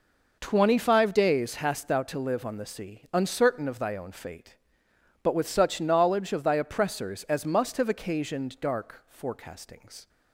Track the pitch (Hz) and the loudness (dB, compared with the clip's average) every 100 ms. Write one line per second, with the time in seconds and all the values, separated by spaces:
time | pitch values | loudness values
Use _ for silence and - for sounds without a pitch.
0 | _ _ _ _ - 208 202 240 - 220 | _ _ _ _ 0 4 6 4 4 4
1 | 220 190 196 139 117 - 151 143 - 135 | 6 4 4 2 0 -2 -4 -4 0 -2
2 | 135 143 131 123 113 107 104 - 95 107 | 0 -6 -2 -4 -4 -8 -10 -12 -14 -14
3 | _ 180 190 - 240 240 143 117 110 101 | _ 0 0 4 4 4 -6 -4 -4 -4
4 | 92 - 92 82 - _ _ _ _ _ | -8 -12 -12 -14 -20 _ _ _ _ _
5 | _ _ 165 156 151 - 180 - 160 165 | _ _ -2 0 0 2 2 2 2 4
6 | 175 196 190 175 147 151 147 - 202 - | 4 2 -2 -2 0 0 0 -2 -2 -2
7 | 98 98 - 147 156 185 254 - 226 214 | -8 -8 -2 -2 0 0 0 -2 -2 -2
8 | - 156 143 143 131 - 147 117 - - | -4 -4 -4 -6 -6 -6 -4 -4 -8 -20
9 | _ - 135 110 - 85 - - - - | _ -10 -8 -8 -14 -18 -20 -20 -20 -20
10 | - _ _ | -20 _ _